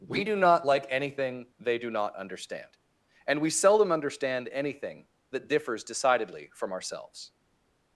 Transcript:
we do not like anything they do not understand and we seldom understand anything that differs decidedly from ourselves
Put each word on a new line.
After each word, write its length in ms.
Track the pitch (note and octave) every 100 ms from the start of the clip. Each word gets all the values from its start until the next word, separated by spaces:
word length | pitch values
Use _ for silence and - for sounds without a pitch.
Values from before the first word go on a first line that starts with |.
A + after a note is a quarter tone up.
we 180 | - F3+
do 120 | G3+
not 320 | G#3 F#3 E3+
like 220 | C#3 C#3 C3+
anything 580 | C3 C#3+ C#3 C3 B2+ A#2+ _
they 200 | A#2+ A#2
do 120 | A#2+
not 260 | A2 G#2 -
understand 640 | F#2+ F#2 - D#2+ - _ _ _ _ _ -
and 140 | D3
we 100 | D#3+
seldom 420 | - F#3+ G#3+ G3+
understand 560 | D#3+ C#3+ - C3+ B2+ A#2+
anything 540 | C3+ C#3+ - F#2+ D#2 - _ _
that 160 | C3 A2+
differs 360 | D3 D3 A2
decidedly 680 | - A2+ C3 B2 G2+ D#2 D2
from 180 | - G#2
ourselves 600 | F#2 - D2 - - - _ _ _ _ _ _